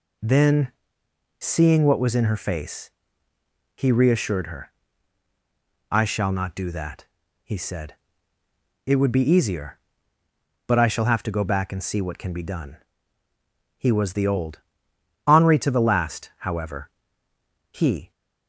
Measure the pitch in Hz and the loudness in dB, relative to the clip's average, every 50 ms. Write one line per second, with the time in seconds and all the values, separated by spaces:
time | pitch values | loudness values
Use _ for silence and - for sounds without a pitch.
0 | _ _ _ _ - 113 127 143 147 147 147 147 139 - _ _ _ _ _ _ | _ _ _ _ -2 2 2 4 4 4 4 2 0 -2 _ _ _ _ _ _
1 | _ _ _ _ _ _ _ _ - - - - 165 165 160 156 151 143 139 90 | _ _ _ _ _ _ _ _ -12 -4 2 4 4 6 6 4 4 4 2 2
2 | 127 123 110 123 117 110 110 - - 104 92 80 78 - - - - - _ _ | 0 0 0 0 0 0 -2 -2 -4 -4 -4 -4 -6 -10 -14 -18 -18 -20 _ _
3 | _ _ _ _ _ _ _ _ _ _ _ _ _ _ _ _ - 131 120 117 | _ _ _ _ _ _ _ _ _ _ _ _ _ _ _ _ 0 2 4 4
4 | 127 123 117 110 - - 104 92 87 82 85 69 67 _ _ _ _ _ _ _ | 4 4 4 0 -2 -4 -4 -4 -4 -8 -12 -14 -16 _ _ _ _ _ _ _
5 | _ _ _ _ _ _ _ _ _ _ _ _ _ _ _ _ _ _ - 107 | _ _ _ _ _ _ _ _ _ _ _ _ _ _ _ _ _ _ 2 2
6 | 110 104 - - 101 95 95 95 92 90 - - 92 87 82 82 76 76 71 - | 2 2 0 -2 -2 -2 -2 -2 -4 -6 -6 -8 -8 -6 -6 -8 -8 -10 -12 -14
7 | - _ _ _ _ _ _ _ _ _ 110 92 - - 90 82 78 76 - _ | -20 _ _ _ _ _ _ _ _ _ -8 -8 -6 -10 -10 -10 -10 -14 -16 _
8 | _ _ _ _ _ _ _ _ _ _ _ _ _ _ _ _ _ 131 139 131 | _ _ _ _ _ _ _ _ _ _ _ _ _ _ _ _ _ -2 0 2
9 | 139 131 113 131 127 131 175 185 139 110 90 78 73 73 - _ _ _ _ _ | 2 2 2 0 2 4 2 2 2 0 -4 -6 -8 -12 -16 _ _ _ _ _
10 | _ _ _ _ _ _ _ _ _ _ _ _ _ - 120 120 117 110 - - | _ _ _ _ _ _ _ _ _ _ _ _ _ 0 2 2 2 2 2 -2
11 | 110 120 117 110 - 113 98 107 101 90 101 95 95 - 101 95 - - - 104 | 0 0 0 -2 -2 -4 -4 -2 -2 -2 -2 -2 -2 -4 -8 -8 -8 -4 -4 -4
12 | 95 90 82 - - 92 85 87 85 82 92 85 76 69 73 - _ _ _ _ | -4 -4 -8 -8 -8 -8 -8 -6 -6 -8 -8 -8 -10 -14 -16 -20 _ _ _ _
13 | _ _ _ _ _ _ _ _ _ _ _ _ _ _ _ _ - 127 113 104 | _ _ _ _ _ _ _ _ _ _ _ _ _ _ _ _ 0 0 2 2
14 | 104 92 - 104 98 98 101 92 82 80 76 _ _ _ _ _ _ _ _ _ | -2 -2 -2 -2 -2 0 0 -2 -4 -8 -12 _ _ _ _ _ _ _ _ _
15 | _ _ _ _ _ - 151 160 165 165 160 147 - 143 123 127 117 113 104 90 | _ _ _ _ _ 4 6 6 6 6 4 4 2 0 0 2 2 4 2 2
16 | 80 78 - - - - _ _ - 95 85 85 80 78 73 69 67 _ _ _ | 0 -2 -8 -16 -18 -20 _ _ -8 -6 -4 -4 -6 -8 -10 -12 -12 _ _ _
17 | _ _ _ _ _ _ _ _ _ _ _ _ _ _ _ - 170 139 98 78 | _ _ _ _ _ _ _ _ _ _ _ _ _ _ _ -2 0 0 0 -4
18 | 82 _ _ _ _ _ _ _ _ | -8 _ _ _ _ _ _ _ _